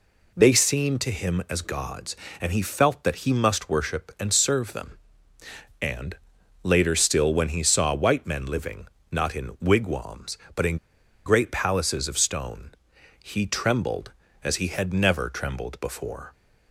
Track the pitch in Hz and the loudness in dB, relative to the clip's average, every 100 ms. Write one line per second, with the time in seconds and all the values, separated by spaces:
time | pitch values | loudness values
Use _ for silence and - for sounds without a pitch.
0 | _ _ _ - 120 123 - 143 143 135 | _ _ _ 6 6 8 2 0 0 -2
1 | 135 92 90 87 - 87 - 71 65 - | -4 -4 -2 -2 -2 -6 -4 -6 -6 -10
2 | - - - - 90 104 92 - 147 135 | -12 -12 -14 -8 -2 -2 -2 2 2 2
3 | - - 131 127 113 101 - 78 - 78 | -4 -2 0 2 2 0 0 -2 0 -6
4 | - - 104 - - 139 113 - - - | -8 -8 0 2 2 0 -2 -8 -12 -18
5 | _ _ _ - - - - - 73 60 | _ _ _ -20 -20 -20 -20 -8 -6 -6
6 | 71 - - _ _ _ 92 90 82 80 | -8 -12 -20 _ _ _ 2 4 4 2
7 | - 82 76 80 80 82 82 - 78 71 | 2 4 4 2 0 0 2 2 2 2
8 | 104 - - 73 65 76 - 52 - _ | 2 2 -2 -6 -4 -6 -6 -12 -18 _
9 | _ 82 78 78 64 - 85 113 101 69 | _ -2 -2 -4 -8 -4 4 4 4 -6
10 | 53 55 - - - - 85 82 _ _ | -6 -14 -12 -14 -8 -2 -2 -2 _ _
11 | _ _ - 110 120 - 92 95 87 73 | _ _ 4 4 4 -2 0 0 0 -2
12 | 69 67 - 76 62 53 52 - _ _ | -4 0 0 -2 -6 -10 -16 -20 _ _
13 | - _ - 107 101 - 117 123 76 50 | -20 _ -8 -4 -2 0 2 2 0 -4
14 | - - _ _ 76 - 90 - 92 92 | -8 -20 _ _ -4 -2 -2 -2 -2 2
15 | 98 85 60 - 69 65 62 - 65 - | 2 2 -2 -4 -6 -6 -8 -8 -8 -6
16 | - - - _ _ _ _ | -8 -8 -14 _ _ _ _